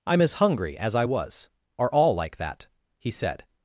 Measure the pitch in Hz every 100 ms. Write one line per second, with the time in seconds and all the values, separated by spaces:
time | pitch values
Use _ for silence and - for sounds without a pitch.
0 | - 175 165 - 202 131 85 71 110 117
1 | 120 127 76 - - _ _ - 123 147
2 | 160 87 80 - 78 - - _ _ _
3 | 120 - 90 67 _ _